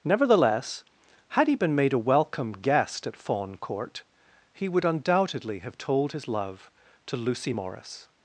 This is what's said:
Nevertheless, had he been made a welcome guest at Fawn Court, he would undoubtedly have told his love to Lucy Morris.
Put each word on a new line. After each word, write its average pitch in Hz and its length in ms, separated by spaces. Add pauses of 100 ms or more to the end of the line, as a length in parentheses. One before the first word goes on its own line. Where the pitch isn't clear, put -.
Nevertheless, 175 800 (460)
had 294 180
he 294 80
been 160 200
made 139 180
a 131 60
welcome 131 540
guest 120 520
at 113 100
Fawn 98 400
Court, - 480 (500)
he 196 140
would 175 180
undoubtedly 160 760
have 113 180
told 139 360
his 147 180
love 98 420 (360)
to 139 100
Lucy 123 360
Morris. 98 560 (180)